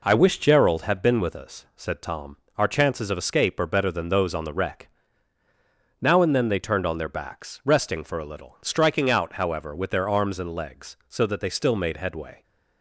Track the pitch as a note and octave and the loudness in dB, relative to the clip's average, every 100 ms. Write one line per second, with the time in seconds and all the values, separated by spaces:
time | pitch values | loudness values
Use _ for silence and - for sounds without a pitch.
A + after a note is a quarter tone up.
0 | G2+ A2 F3+ - - D3+ G#2 D#2+ - G2 | 4 4 4 4 4 6 6 4 -2 2
1 | A#2+ A#2+ E2+ D2+ C2 - _ _ - E2+ | 2 2 -2 -6 -16 -20 _ _ -8 -6
2 | - D#2+ C#2+ C#2+ _ - G#2 - C#3+ B2+ | -6 -6 -8 -18 _ -2 -2 2 0 0
3 | G#2 F2+ - D#3 G#2 - F2 G2 F#2+ E2+ | -4 -4 -2 0 0 0 0 0 0 -2
4 | E2+ G2 F#2 D#2+ D#2+ D2+ E2+ - - _ | 0 2 2 -2 -4 -4 -4 -6 -20 _
5 | _ _ _ _ _ _ _ _ _ _ | _ _ _ _ _ _ _ _ _ _
6 | B2+ F3+ E3+ C3+ A#2 G2 - G2+ F2+ E2 | 2 4 4 4 2 -2 0 0 0 -2
7 | D#2 D#2 C2+ - - - C3+ D3 - E2 | -4 -6 -10 -14 -18 -8 2 2 2 -8
8 | D2+ E2+ D2+ D2+ C2 _ - - D#3 - | -6 -8 -8 -14 -16 _ -6 2 2 2
9 | C3 A#2 E2+ - F#2 D#2 D2+ D2+ F#2 G2 | 2 2 0 -2 -2 -2 -6 -6 -2 0
10 | G2 G2+ G2+ F#2 F2 E2 D2 C2 - - | 2 2 0 -2 -6 -6 -8 -12 -20 -20
11 | _ - A2 G2+ F#2+ - C#3 A2 E2+ D#2 | _ -2 -2 -2 -6 -2 -2 0 -2 -2
12 | F#2 E2 C2+ - _ _ _ _ | -6 -8 -12 -18 _ _ _ _